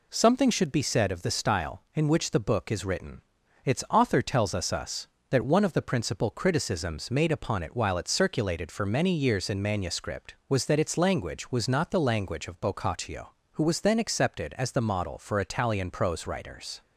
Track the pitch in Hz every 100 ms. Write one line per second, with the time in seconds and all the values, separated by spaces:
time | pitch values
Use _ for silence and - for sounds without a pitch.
0 | _ - 226 254 269 - 160 151 127 131
1 | 98 87 117 - - 101 71 - _ -
2 | 151 160 - 147 107 104 - 104 95 90
3 | 73 64 _ _ _ _ - 123 - 208
4 | 247 147 - 131 101 92 - 82 - -
5 | - _ _ 131 127 175 202 - - 123
6 | - - 110 - 185 165 - 85 87 76
7 | - 131 160 151 - 104 78 120 104 90
8 | - - 185 - 101 82 85 - 98 117
9 | 185 170 135 101 - 98 104 104 87 -
10 | - 65 - - _ 135 - 151 156 -
11 | 185 180 87 - - 123 113 127 175 196
12 | 135 110 92 80 - 87 104 - 95 -
13 | - - - _ _ - 151 165 196 226
14 | 220 - 127 - 78 - 127 139 113 92
15 | 85 65 - 104 98 - 120 104 90 -
16 | 104 80 - - - 65 - - _